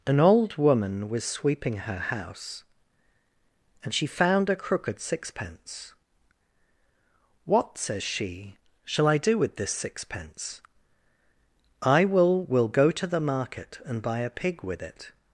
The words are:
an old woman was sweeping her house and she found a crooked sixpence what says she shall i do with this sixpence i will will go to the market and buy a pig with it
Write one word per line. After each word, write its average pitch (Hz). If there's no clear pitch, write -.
an 139
old 208
woman 104
was 113
sweeping -
her 95
house 90
and 120
she 156
found 190
a 190
crooked -
sixpence -
what 208
says 101
she 98
shall 151
i 151
do 220
with 147
this 101
sixpence -
i 151
will 185
will 123
go 143
to 190
the 175
market 131
and 117
buy 117
a 120
pig -
with 92
it -